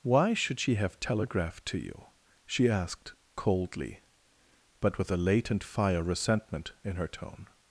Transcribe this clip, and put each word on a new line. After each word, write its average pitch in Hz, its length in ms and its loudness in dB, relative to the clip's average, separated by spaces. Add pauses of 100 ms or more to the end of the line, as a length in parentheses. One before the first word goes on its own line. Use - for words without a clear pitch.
"Why 143 300 4
should - 260 -2
she 123 160 2
have 101 240 -2
telegraphed 107 680 -2
to - 100 -4
you?" 50 300 -10 (380)
she - 220 2
asked 98 460 -2 (220)
coldly, 90 640 -2 (800)
but - 180 0
with 95 140 -2
a 90 60 2
latent 95 460 2
fire 95 400 0
resentment 87 720 -2 (100)
in 95 120 -4
her 87 120 -2
tone. - 400 -14 (240)